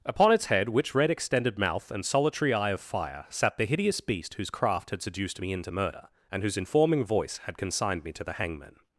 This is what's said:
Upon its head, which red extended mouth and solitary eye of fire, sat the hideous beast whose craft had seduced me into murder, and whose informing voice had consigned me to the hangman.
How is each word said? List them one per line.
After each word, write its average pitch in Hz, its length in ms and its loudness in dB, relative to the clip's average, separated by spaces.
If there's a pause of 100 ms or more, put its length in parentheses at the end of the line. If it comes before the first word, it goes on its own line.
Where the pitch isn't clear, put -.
Upon 196 280 4
its 226 140 4
head, 101 240 4
which 120 260 0
red 151 160 4
extended 120 480 0
mouth 92 320 0
and 104 140 -6
solitary 143 480 2
eye 104 180 2
of 92 100 -2
fire, 73 480 -6
sat - 280 0
the 113 80 2
hideous 120 360 0
beast 92 320 -4
whose 98 160 -6
craft 98 400 0
had 98 120 -6
seduced 92 380 -4
me 95 120 -4
into 92 200 -6
murder, 92 380 -4 (240)
and 95 100 -4
whose 104 140 -2
informing 151 480 2
voice 98 400 0
had - 140 -10
consigned 92 460 -2
me 78 100 -8
to 82 100 -10
the 87 100 -8
hangman. 80 420 -8 (220)